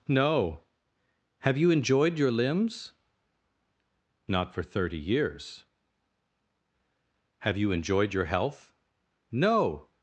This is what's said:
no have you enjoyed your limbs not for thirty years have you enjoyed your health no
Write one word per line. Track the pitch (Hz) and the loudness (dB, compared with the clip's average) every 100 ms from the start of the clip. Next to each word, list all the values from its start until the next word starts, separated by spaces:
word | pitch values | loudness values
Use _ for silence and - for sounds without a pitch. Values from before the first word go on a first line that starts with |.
| - | 2
no | 135 143 156 90 78 _ _ _ _ _ _ _ _ | 2 4 2 0 -4 _ _ _ _ _ _ _ _
have | 135 131 | 0 4
you | 170 | 4
enjoyed | 160 123 135 160 160 | 4 4 2 2 2
your | 135 | 0
limbs | 117 127 170 226 - - _ _ _ _ _ _ _ _ _ _ _ _ _ - | 2 0 0 -2 -6 -18 _ _ _ _ _ _ _ _ _ _ _ _ _ -4
not | 92 90 | -2 -2
for | - | -6
thirty | - 104 87 82 | -6 -4 -4 -4
years | 78 127 113 71 - - _ _ _ _ _ _ _ _ _ _ _ _ _ _ _ _ _ _ | -2 0 0 -6 -16 -18 _ _ _ _ _ _ _ _ _ _ _ _ _ _ _ _ _ _
have | 110 98 | -4 0
you | 104 | 0
enjoyed | 90 82 98 104 | 0 0 0 0
your | 95 | -2
health | 80 92 127 143 - _ _ _ _ _ _ | -2 -2 -2 -6 -20 _ _ _ _ _ _
no | 117 190 226 127 76 - _ | -2 0 2 0 -4 -14 _